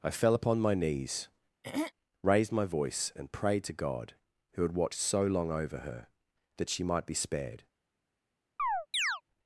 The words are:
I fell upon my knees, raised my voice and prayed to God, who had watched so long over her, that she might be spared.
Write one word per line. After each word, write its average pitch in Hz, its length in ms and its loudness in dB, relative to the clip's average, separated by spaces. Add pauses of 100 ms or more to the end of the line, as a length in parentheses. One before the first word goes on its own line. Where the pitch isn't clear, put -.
I 78 60 0
fell 113 240 4
upon 113 300 4
my 107 120 4
knees, 76 540 0 (960)
raised 104 260 6
my 107 160 0
voice 76 480 -2
and 69 160 -10
prayed 101 340 0
to - 80 -8
God, 67 420 -6 (400)
who 90 80 -2
had 85 120 2
watched 87 240 0
so - 240 2
long 90 300 2
over 76 280 -2
her, 60 280 -10 (480)
that 85 140 -4
she - 120 -4
might 87 240 0
be 80 80 -6
spared. 69 480 -4 (1800)